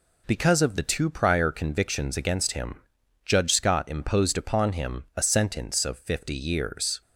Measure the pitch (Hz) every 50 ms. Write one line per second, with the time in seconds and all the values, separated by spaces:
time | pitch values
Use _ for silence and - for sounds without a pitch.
0 | _ _ _ _ _ - 110 - - 170 175 151 156 127 98 87 78 - - -
1 | 156 160 - - - 95 87 87 85 80 - - 85 78 73 101 98 - - -
2 | 73 67 67 - 71 85 90 92 - - - 69 62 62 62 - _ _ _ _
3 | _ _ _ _ _ - 104 95 90 85 - - - 104 90 76 - - 76 76
4 | 73 - 113 101 98 90 - 87 - - - 107 107 104 90 87 69 64 62 62
5 | - _ _ - - - - 107 107 101 - 69 60 - - - - 73 65 -
6 | _ - 85 - - - 73 67 67 80 87 80 64 50 - - - - - -
7 | _ _ _